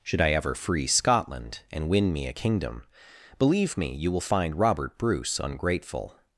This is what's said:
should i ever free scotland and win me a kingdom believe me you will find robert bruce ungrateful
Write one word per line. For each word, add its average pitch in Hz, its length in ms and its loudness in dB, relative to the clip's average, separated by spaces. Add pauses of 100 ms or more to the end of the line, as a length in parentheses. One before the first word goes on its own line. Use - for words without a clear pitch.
should 87 180 0
i 78 100 4
ever 73 240 0
free 78 320 -2
scotland 67 720 0 (120)
and 78 180 -4
win 98 240 4
me 71 140 -4
a 64 60 -8
kingdom 65 520 -2 (540)
believe 175 400 2
me 73 160 -2
you 78 180 -2
will 90 100 0
find 85 380 0
robert 92 400 0
bruce 104 400 -2
ungrateful 69 800 -4 (180)